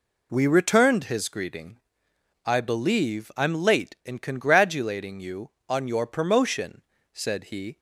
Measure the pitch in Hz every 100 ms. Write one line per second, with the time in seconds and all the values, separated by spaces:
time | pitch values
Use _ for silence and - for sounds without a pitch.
0 | _ _ _ 120 139 170 180 220 262 233
1 | 135 117 - 104 90 82 80 113 _ _
2 | _ _ _ _ - 123 120 117 135 233
3 | 131 107 110 - 147 160 190 175 - -
4 | - 123 - 131 131 170 202 160 113 101
5 | 98 98 92 92 113 _ _ 135 131 117
6 | 117 - 165 226 254 - 87 - _ _
7 | _ - - 101 - 101 98 -